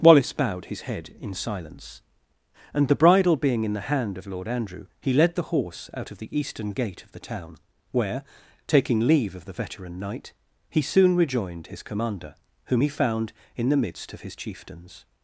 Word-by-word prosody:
Wallace 160 -5 +10
bowed 105 - -1
his - - -7
head - - -7
in 95 - -6
silence; 90 -4 -7 0.7
and 145 -1 +3
the 145 - +5
bridle 175 +2 +7
being 130 -5 +1
in 105 -1 -1
the 105 -1 -5
hand 125 -10 -1
of 95 - -11
Lord 95 0 -7
Andrew, 105 -6 -4
he 135 - 0
led 165 +5 +5
the 175 -1 -3
horse 90 - -2
out - - -7
of - - -12
the 110 +7 -4
eastern 110 -7 -4
gate 100 -3 -4
of - - -28
the - - -13
town, - - -9 0.3
where, - - 0 0.4
taking 125 -5 +4
leave 120 -7 +4
of 90 - -12
the - - -10
veteran 90 -1 -8
knight, 100 +1 -7 0.4
he 155 - +3
soon 180 +5 +5
rejoined 115 - 0
his - - -11
commander, 105 -7 -4 0.3
whom 125 -1 +2
he 145 - +4
found 115 -7 -1 0.2
in 120 +1 0
the 145 - +4
midst 110 - -2
of - - -12
his - - -9
chieftains. 90 +2 -12
115 Hz, 195 wpm, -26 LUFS, 95-145 Hz, 0.7 s, Wallace